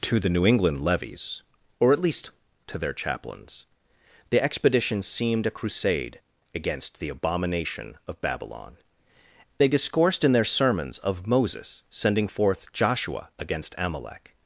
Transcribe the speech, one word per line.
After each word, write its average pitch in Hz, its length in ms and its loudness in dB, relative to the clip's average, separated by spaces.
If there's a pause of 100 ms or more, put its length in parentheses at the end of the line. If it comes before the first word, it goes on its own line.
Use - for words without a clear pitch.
To - 180 0
the 92 100 0
New 87 160 4
England 92 360 4
levies, 78 600 -4 (360)
or - 140 6
at 147 60 2
least 175 320 -2 (360)
to - 100 -8
their 78 160 -4
chaplains, 53 720 -8 (640)
the 120 120 4
expedition 123 600 2
seemed 113 440 0
a 110 60 0
crusade 85 680 -2 (340)
against 76 460 -6
the 80 100 -6
abomination 82 880 -4 (120)
of 85 140 -10
Babylon; 57 560 -8 (840)
they 143 60 6
discoursed 160 560 2
in 143 80 6
their 120 120 6
sermons 101 560 0
of 92 260 -4
Moses 117 640 0
sending 107 380 0
forth 98 480 0
Joshua 107 560 0 (100)
against 78 380 -6
Amalek. 76 580 -6 (120)